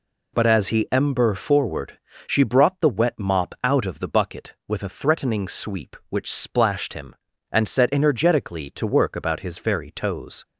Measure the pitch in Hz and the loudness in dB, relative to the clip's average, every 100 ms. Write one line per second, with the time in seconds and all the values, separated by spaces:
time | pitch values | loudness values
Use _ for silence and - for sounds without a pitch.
0 | _ _ _ - 113 113 95 113 - 131 | _ _ _ 0 4 4 2 -2 0 0
1 | 143 127 117 98 - 147 117 78 69 - | 0 2 0 0 2 2 2 -4 -6 -14
2 | _ - - 139 120 123 160 _ 156 98 | _ -20 -4 0 2 4 4 _ 0 2
3 | 120 - 98 95 90 - 123 139 101 76 | -2 0 0 0 0 -4 0 0 -2 -6
4 | 90 110 101 76 - _ - 104 98 - | 0 0 0 -6 -16 _ -6 -6 -6 -4
5 | 143 160 131 110 95 - - 98 69 - | -2 0 0 -2 0 -2 -2 -6 -10 -20
6 | _ 101 - - - 120 110 98 - 80 | _ -6 -4 -6 -2 0 2 0 -6 -8
7 | 69 - _ _ _ 110 110 - 123 143 | -12 -18 _ _ _ -2 0 2 2 2
8 | 147 120 170 156 - 85 71 - 107 135 | 2 2 2 2 -2 -8 -8 -6 0 2
9 | 90 90 82 80 92 85 110 95 73 - | 0 -2 -4 -4 -6 -4 -2 -2 -4 -6
10 | 104 82 65 - - | -4 -4 -6 -8 -8